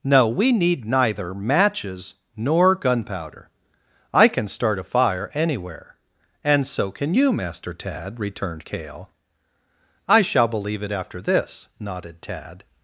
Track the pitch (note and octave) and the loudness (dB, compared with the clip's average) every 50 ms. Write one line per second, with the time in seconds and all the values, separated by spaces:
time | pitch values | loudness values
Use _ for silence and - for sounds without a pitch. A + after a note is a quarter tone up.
0 | - C#3 C#3 C3+ A#2+ A2 A#2+ D#3 A3+ C4+ B3 G#3 E3+ F3 F3 C#3+ A2 G#2+ B2+ C3 | 2 6 6 6 6 4 2 2 2 2 4 4 4 2 2 0 -2 0 2 4
1 | B2+ A2+ G2+ G#2 F#2 F2 F#2+ G2 G2 A2+ C#3 E3 G3 G#3 G#3 - - G2 F#2 F#2 | 4 2 2 -2 -4 -6 -6 -4 -2 2 4 4 4 2 0 -4 -8 -6 -8 -8
2 | F#2 - - _ _ _ _ G#2+ A2+ C3+ D#3 E3+ F3+ F#3 F#3 F#3 - B2+ B2 A#2+ | -12 -14 -18 _ _ _ _ -4 -2 0 4 4 4 4 4 2 2 2 2 2
3 | G#2 - G2+ F2 D#2+ D#2 - - - _ _ _ _ _ _ _ _ _ _ _ | 0 -4 -6 -6 -6 -10 -12 -18 -20 _ _ _ _ _ _ _ _ _ _ _
4 | _ _ - C#3+ G#3+ A#3 - - G#2+ G#2 - - B2 A2 G#2 F#2+ F2+ - - A#2+ | _ _ 4 4 4 6 4 -2 -4 -4 -4 0 0 0 0 0 -4 -2 0 2
5 | B2+ G#2+ F#2 F2+ G2+ - - D3 E3 E3+ C#3+ G2+ F2 F2+ D#2+ D#2 - - - _ | 2 2 0 -2 -6 -6 -4 -2 -2 0 -2 -4 -6 -8 -10 -12 -16 -20 -20 _
6 | _ _ _ _ _ _ _ _ _ C#3+ D3 C#3+ C3+ - - - G#2 G2 - - | _ _ _ _ _ _ _ _ _ 2 2 2 2 0 0 -2 -2 -2 -2 -4
7 | C#3 D3+ F3 B3 C#4+ C#4 G#3 A#2 F#2 E2+ E2 - - F2+ E2+ - - G2+ D2 E2 | -2 0 2 2 2 2 0 0 -2 -4 -6 -8 -8 -10 -10 -8 -8 -8 -8 -6
8 | E2 F#2+ A#2 A2+ G#2 G2+ - - G2+ F2+ E2 E2 - - - F2+ D#2 D2+ C#2+ D#2+ | -8 -10 -6 -6 -6 -6 -4 -4 -6 -4 -4 -8 -8 -8 -8 -8 -8 -10 -12 -14
9 | G2 _ _ _ _ _ _ _ _ _ _ _ _ _ _ _ _ _ _ _ | -16 _ _ _ _ _ _ _ _ _ _ _ _ _ _ _ _ _ _ _
10 | _ - G3+ A3+ G3+ - - C#3 A#2 A2+ A2+ G#2+ G2+ G#2 G#2+ G2 G#2 G2 G2+ F#2+ | _ 2 4 4 4 4 4 4 4 4 2 -4 -2 -2 -4 -4 -4 -4 -4 -4
11 | F2+ - - F2+ G#2 E3+ F#3+ D#3 - - - - - _ _ _ G#2+ G#2 F#2 F2+ | -4 -6 -10 -6 -2 0 0 0 0 -2 -10 -14 -14 _ _ _ -8 -8 -8 -8
12 | F2 E2+ D#2+ - - - F#2+ D#2 D2+ D#2 F2+ F#2 - _ _ _ | -10 -12 -16 -14 -10 -8 -8 -8 -8 -12 -16 -18 -20 _ _ _